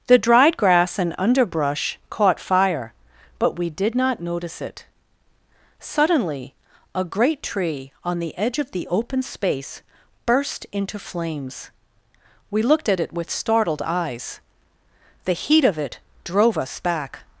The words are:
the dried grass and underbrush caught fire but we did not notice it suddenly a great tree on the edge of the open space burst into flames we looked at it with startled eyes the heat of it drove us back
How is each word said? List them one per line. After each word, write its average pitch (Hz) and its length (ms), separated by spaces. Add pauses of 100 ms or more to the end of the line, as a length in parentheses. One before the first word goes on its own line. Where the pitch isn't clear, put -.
the 247 100
dried 240 400
grass 180 420
and 175 180
underbrush 170 800 (100)
caught 190 300
fire 185 540 (460)
but - 180
we 175 120
did 196 260
not 254 240
notice 170 420
it - 240 (960)
suddenly 190 760 (400)
a 185 100
great 233 380
tree 151 500 (120)
on 175 160
the 170 180
edge 226 220
of 285 120
the 180 180
open 233 320
space - 600 (440)
burst 269 460
into 202 280
flames 160 720 (760)
we 214 120
looked 269 280
at 185 100
it 165 140
with 170 180
startled 208 500
eyes 165 600 (840)
the 185 80
heat 302 300
of 185 140
it 147 220 (240)
drove 202 340
us 135 220
back 160 460 (140)